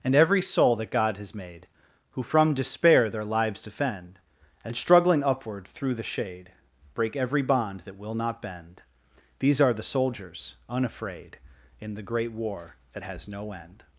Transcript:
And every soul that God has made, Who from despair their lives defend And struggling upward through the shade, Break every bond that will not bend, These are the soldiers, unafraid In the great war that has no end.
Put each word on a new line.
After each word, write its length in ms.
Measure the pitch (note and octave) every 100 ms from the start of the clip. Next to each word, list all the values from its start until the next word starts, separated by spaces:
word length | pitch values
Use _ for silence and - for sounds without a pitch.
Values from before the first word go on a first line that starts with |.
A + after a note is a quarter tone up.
And 120 | C3
every 260 | C#3 D#3+ G3
soul 340 | F3+ - C3+ A2
that 140 | A2
God 260 | A#2+ A2 G2
has 180 | G2+
made, 320 | G#2 F2+ E2+ - _ _ _ _
Who 120 | -
from 300 | A#2+ D#3 D#3
despair 560 | C3+ B2+ - E3+ D3 A2+
their 160 | A2
lives 360 | G#2+ A2 A2 G2+
defend 580 | G#2+ - C#3 G2 F2 - _ _ _ _
And 120 | A2+
struggling 480 | A#2 - F3 F3 D#3
upward 440 | C3+ C3 A2+ G2+ F2+
through 220 | - C3+
the 80 | A#2
shade, 460 | A2 - G2+ F2+ F2+ _ _ _ -
Break 220 | - A2+
every 260 | C#3 B2+ C#3+
bond 400 | C3 C3 G#2+ F#2+
that 120 | G2+ G2
will 180 | G#2
not 260 | A2+ A#2 A#2
bend, 420 | G2+ F2 E2 F2+ _ _ _ _ _ _
These 220 | C3+ C3+
are 120 | C3
the 100 | G#2+
soldiers, 720 | - C3+ C3 A#2 F#2 E2+ - - -
unafraid 720 | B2 B2 - G#2 F2 F2 - - - - _
In 140 | G#2+
the 80 | G#2
great 300 | G#2 A#2 A#2
war 440 | A2 A2 F#2+ E2+ - _
that 100 | G#2
has 240 | F#2+ F2+ -
no 240 | G2+ G#2+
end. 320 | F#2 E2 G2+ -